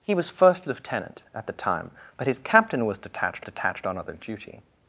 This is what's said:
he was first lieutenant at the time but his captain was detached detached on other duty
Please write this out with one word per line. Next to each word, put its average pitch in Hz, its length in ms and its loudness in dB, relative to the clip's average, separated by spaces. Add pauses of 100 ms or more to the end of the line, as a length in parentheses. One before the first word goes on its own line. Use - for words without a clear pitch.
he 208 120 2
was 175 140 0
first 180 380 6
lieutenant - 560 -6 (100)
at 110 140 -10
the 98 60 -8
time 85 380 -2 (260)
but 131 100 -2
his 127 120 -2
captain 214 460 4
was 101 140 -2
detached - 460 -6
detached - 440 -6
on 92 120 -2
other 82 160 -10
duty - 480 -12 (260)